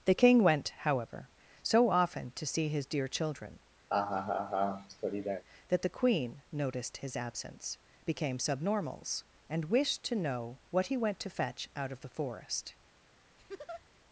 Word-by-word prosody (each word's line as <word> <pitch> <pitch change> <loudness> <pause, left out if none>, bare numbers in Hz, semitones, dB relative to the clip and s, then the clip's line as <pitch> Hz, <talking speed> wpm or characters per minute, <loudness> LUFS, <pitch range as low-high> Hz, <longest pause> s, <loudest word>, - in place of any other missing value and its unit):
The 185 - +7
King 245 +2 +10
went, 155 -7 +5
however, 130 -7 -1 0.3
so 235 +1 +6
often 175 -9 +2
to 155 - -7
see 155 +2 +1
his 145 -3 -2
dear 140 -3 -1
children, 155 +2 -4 2.1
that 180 -1 +3
the 185 - +1
Queen 155 - +1
noticed 130 -5 -3
his 135 -2 -6
absence, 120 -2 -6 0.3
became 150 -5 -2
subnormals, 165 - -1 0.3
and 160 +1 -2
wished 270 - +3
to 240 - 0
know 125 - -3
what 185 +1 +2
he 270 - 0
went 215 -6 0
to 195 - -5
fetch 185 - -4
out 135 -2 -4
of 130 - -10
the - - -11
forest. - - -5
155 Hz, 135 wpm, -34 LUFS, 135-190 Hz, 2.1 s, King